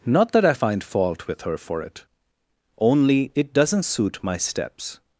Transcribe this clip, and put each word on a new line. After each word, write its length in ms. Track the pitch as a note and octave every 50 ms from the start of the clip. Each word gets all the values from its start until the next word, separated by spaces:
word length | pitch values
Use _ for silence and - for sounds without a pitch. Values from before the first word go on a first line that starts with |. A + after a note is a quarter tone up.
| _
Not 260 | A#2+ B2 F3 A3+ A#3
that 140 | - A3+ G3+
I 80 | E3+
find 320 | C#3 - B2+ G#2+ G#2 G2 -
fault 440 | - - G2+ F#2 F2+ E2+ - -
with 140 | - E2 -
her 160 | - F#2 D#2+
for 240 | D#2 - - E2+ D#2+
it, 260 | D#2 - _ - - _ _ _ _ _ _ _ _ _ _ _ _ _ _
only 540 | - A2 A#2 C#3 D3 C#3 C#3 C#3 C3+ C3+ - _
it 200 | D3 C#3+ C#3 -
doesn't 300 | C#3 D3 D3+ G#3 G3+
suit 380 | E3+ - - - G#2+ F#2+ - -
my 160 | - F#2 F2+
steps. 640 | E2+ - - - - C#2 - _ - - - - _ _ _ _